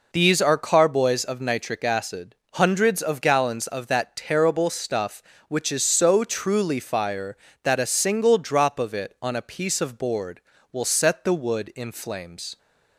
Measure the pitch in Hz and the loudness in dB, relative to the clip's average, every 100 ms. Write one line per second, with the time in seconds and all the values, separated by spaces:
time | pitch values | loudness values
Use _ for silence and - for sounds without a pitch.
0 | _ 170 175 180 147 151 - 165 156 135 | _ 2 4 4 2 2 4 6 6 4
1 | 127 123 - 127 127 117 - 113 120 113 | 2 0 -4 -6 -4 -4 -4 -4 -2 -2
2 | - 95 90 _ _ - 180 190 226 190 | -4 -12 -12 _ _ 0 2 4 2 0
3 | - 143 151 139 127 113 - 131 123 127 | -4 0 2 2 2 -4 -8 -10 -2 -2
4 | - - - 156 160 156 170 - - 120 | -2 -12 -2 2 2 2 -2 -2 -4 -4
5 | 101 - _ _ _ 151 - 139 - - | -4 -8 _ _ _ -4 -4 -2 0 4
6 | 170 196 226 - 190 208 185 131 - 117 | 4 4 2 -4 0 0 0 -4 -2 -4
7 | 104 98 98 - - _ 135 127 123 - | -2 -6 -10 -14 -20 _ -2 0 0 0
8 | 190 214 226 226 147 143 143 - 113 104 | 0 2 4 4 2 2 2 0 -4 -4
9 | 95 _ 127 120 - - 185 - 147 117 | -8 _ -6 -6 -8 -6 -4 -2 -4 -4
10 | 127 113 92 87 _ _ _ 127 117 - | -4 -2 -4 -12 _ _ _ -6 -2 2
11 | 160 170 190 175 120 110 104 - 117 - | 2 2 -2 -2 0 -2 -4 -10 -12 -10
12 | - 98 87 85 - - _ _ _ | -10 -10 -10 -14 -14 -16 _ _ _